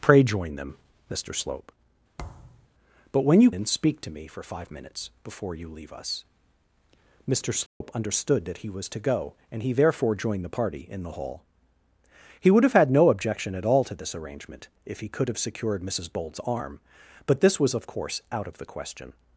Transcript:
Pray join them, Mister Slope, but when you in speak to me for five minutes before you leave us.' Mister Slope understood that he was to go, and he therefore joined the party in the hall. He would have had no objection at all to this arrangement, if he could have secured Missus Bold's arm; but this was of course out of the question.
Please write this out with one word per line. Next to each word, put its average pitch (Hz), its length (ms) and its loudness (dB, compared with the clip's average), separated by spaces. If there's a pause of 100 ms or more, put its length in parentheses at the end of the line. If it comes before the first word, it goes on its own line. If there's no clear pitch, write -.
Pray 139 220 8
join 95 320 -2
them, 69 220 -10 (340)
Mister - 200 -8
Slope, - 400 -8 (1400)
but 135 140 0
when 160 160 8
you 247 100 8
in 107 160 -2
speak - 340 0
to - 100 -12
me 78 180 -12
for - 140 -16
five 87 300 -12
minutes - 380 -14 (120)
before - 320 -10
you 82 140 -10
leave 78 240 -14
us.' - 320 -10 (1000)
Mister 131 260 -2
Slope - 420 -8
understood 110 520 -2
that 90 140 -8
he 110 100 -10
was 95 200 -10
to 110 100 -8
go, 101 340 -2 (180)
and 113 100 -8
he 127 120 -2
therefore 131 420 2
joined 98 300 -4
the 87 140 -6
party 76 300 -4
in 95 140 -8
the 82 80 -8
hall. 69 320 -10 (960)
He 185 100 6
would 220 140 8
have 277 80 4
had 156 180 8
no 143 200 8
objection 104 460 -2
at 92 100 -6
all 127 180 4
to 98 120 -8
this 80 200 -10
arrangement, 73 540 -14 (160)
if - 160 -10
he 107 80 -10
could 131 180 -2
have 113 100 -4
secured 104 460 -4
Missus 92 240 -6
Bold's 80 380 -8
arm; 113 340 -6 (460)
but 135 160 2
this 190 180 4
was 135 140 4
of 113 120 -4
course - 360 -8 (100)
out 104 160 -4
of 82 100 -14
the 80 80 -12
question. - 460 -14 (240)